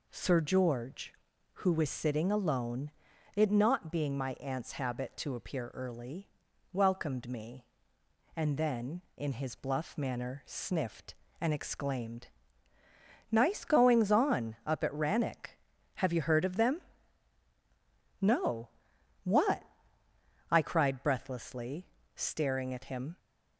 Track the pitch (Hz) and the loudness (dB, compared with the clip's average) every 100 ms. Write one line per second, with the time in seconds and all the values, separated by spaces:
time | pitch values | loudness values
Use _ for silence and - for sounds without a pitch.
0 | _ - - 175 151 185 180 127 123 - | _ -6 2 4 4 4 4 2 -4 -10
1 | - _ _ _ _ - 185 160 151 - | -16 _ _ _ _ -2 2 2 0 0
2 | 151 147 180 208 185 131 120 120 147 _ | 0 2 0 0 0 0 -2 -4 -6 _
3 | _ _ _ - 208 208 214 254 156 165 | _ _ _ 0 4 4 4 2 -2 -2
4 | 147 139 135 - 139 131 - - 127 120 | 0 -2 -4 -6 -6 -6 -6 -4 -4 -4
5 | 135 - 147 123 - 131 120 - 127 117 | -6 -6 -6 -6 -6 -6 -6 -6 -6 -6
6 | 120 170 - _ _ _ _ 180 196 190 | -8 -10 -12 _ _ _ _ 2 2 2
7 | 156 127 120 123 110 131 _ _ _ _ | -4 -4 -6 -8 -8 -14 _ _ _ _
8 | _ _ _ - 151 139 156 123 120 180 | _ _ _ -2 0 0 0 -2 -4 -8
9 | _ - 143 120 135 - 135 135 - - | _ -6 -4 -2 -6 -6 -2 -2 -2 -4
10 | 135 123 123 139 - - - 175 117 - | -4 -2 -4 -8 -12 -12 -2 -2 -2 -6
11 | - - _ _ 165 151 - - 139 131 | -20 -20 _ _ -2 -2 -4 -4 -2 -2
12 | 113 117 - _ _ _ _ _ _ _ | -4 -10 -14 _ _ _ _ _ _ _
13 | - - _ 220 285 415 - 254 247 233 | -20 -20 _ 2 2 0 2 6 8 6
14 | 196 214 285 165 113 110 - 156 151 147 | 6 4 4 0 -2 -6 -4 -2 -2 0
15 | 151 214 151 - - - _ _ _ - | 0 2 0 -4 -16 -20 _ _ _ -2
16 | 180 165 165 156 180 185 233 330 - _ | 0 0 2 2 2 0 0 0 -8 _
17 | _ _ _ _ _ _ _ _ _ _ | _ _ _ _ _ _ _ _ _ _
18 | _ _ 196 285 392 113 117 _ _ _ | _ _ 2 4 0 -4 -10 _ _ _
19 | _ _ 180 214 427 - - _ _ _ | _ _ 2 2 2 -2 -6 _ _ _
20 | _ _ _ _ _ 165 - 175 139 135 | _ _ _ _ _ 0 2 2 2 0
21 | 151 127 - 123 - 127 120 156 - _ | -2 -2 -4 -10 -8 -8 -6 -8 -12 _
22 | _ - - - 143 131 131 127 - 127 | _ -10 -8 -2 -2 0 -4 -6 -6 -6
23 | 135 175 _ _ _ | -6 -10 _ _ _